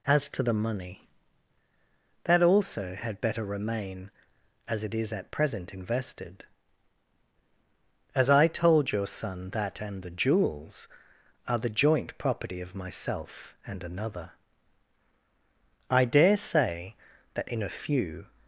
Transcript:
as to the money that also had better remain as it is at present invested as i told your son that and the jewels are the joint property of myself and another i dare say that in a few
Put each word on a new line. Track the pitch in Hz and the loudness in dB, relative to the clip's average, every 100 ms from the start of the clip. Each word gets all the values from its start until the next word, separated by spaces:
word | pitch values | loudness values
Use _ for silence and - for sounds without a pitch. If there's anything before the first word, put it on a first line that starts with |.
| - | 4
as | 143 - | 2 2
to | - | -2
the | 120 | 0
money | 107 113 104 90 95 _ _ _ _ _ _ _ _ _ _ _ _ | 2 0 -4 -8 -14 _ _ _ _ _ _ _ _ _ _ _ _
that | - 175 | 2 6
also | 175 202 196 - 92 95 | 8 6 2 -4 -6 -6
had | 117 101 | -6 -2
better | 117 110 | -2 -2
remain | 101 101 107 113 98 92 98 _ _ _ _ _ - | -4 -4 -2 -4 -4 -8 -12 _ _ _ _ _ -6
as | 110 | -4
it | 107 | -2
is | 110 110 | -2 -2
at | 104 - | -4 -6
present | - 151 113 85 | -2 -2 -2 -8
invested | 95 92 123 - - 87 95 - _ _ _ _ _ _ _ _ _ _ _ _ _ _ _ _ | -10 -4 -2 -2 -8 -12 -14 -20 _ _ _ _ _ _ _ _ _ _ _ _ _ _ _ _
as | 135 127 | 0 6
i | 143 165 | 6 6
told | - 170 160 139 | 4 4 4 4
your | 104 98 | -2 -2
son | - 107 92 95 | -4 -6 -6 -4
that | 110 101 - | -2 -4 -4
and | 107 98 | -8 -6
the | 90 | -8
jewels | 87 127 180 147 73 78 - - - _ _ _ _ - | -2 2 4 2 -2 -12 -14 -16 -20 _ _ _ _ -4
are | 117 | -2
the | 113 | -2
joint | 107 147 156 82 - | 2 2 2 -2 -4
property | 139 120 - 90 | -4 -2 -6 -6
of | 90 | -8
myself | 95 92 - - 92 78 - - _ - | -8 -6 -4 -4 -4 -6 -14 -20 _ -10
and | 95 | -8
another | 87 90 110 90 82 _ _ _ _ _ _ _ _ _ _ _ _ _ _ _ _ | -8 -6 -6 -8 -12 _ _ _ _ _ _ _ _ _ _ _ _ _ _ _ _
i | 127 | 2
dare | 123 143 180 208 | 6 6 6 4
say | - 160 110 85 92 - - _ _ | 2 2 2 -2 -10 -16 -20 _ _
that | - - | -8 -4
in | 117 | -4
a | 98 | -4
few | - - 143 90 80 - _ | -6 -2 0 0 -6 -14 _